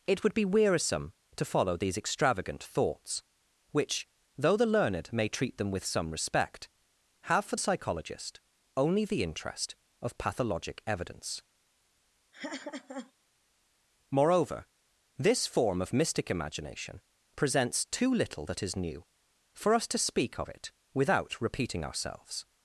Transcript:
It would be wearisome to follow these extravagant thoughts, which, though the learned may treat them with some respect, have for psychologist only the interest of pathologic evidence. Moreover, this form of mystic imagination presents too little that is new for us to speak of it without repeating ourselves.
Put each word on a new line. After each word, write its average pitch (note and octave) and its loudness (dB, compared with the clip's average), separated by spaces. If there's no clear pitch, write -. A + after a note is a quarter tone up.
It F#3+ 2
would G#3 4
be G#3+ 2
wearisome F3+ 4
to - -2
follow F#2 2
these F#2 0
extravagant F#2+ 0
thoughts, - -2
which, - -2
though D#3 4
the A#3+ 4
learned D#3 2
may A2 0
treat - -4
them G2+ 0
with F#2+ -2
some E2 -2
respect, - -2
have F#3+ 2
for - -4
psychologist - -4
only F3 2
the F#3 0
interest - -6
of B2 -6
pathologic G2 -4
evidence. - -6
Moreover, C#3+ 4
this F3+ 2
form G2 2
of F#2 -2
mystic - 0
imagination D2+ -6
presents C3 2
too B3+ 0
little B2 0
that F2+ -6
is F#2+ -4
new E2+ -4
for G#3+ 2
us A#3 2
to A#3+ -2
speak - 0
of D2 -4
it - -14
without C3+ 2
repeating G#2+ -2
ourselves. - -8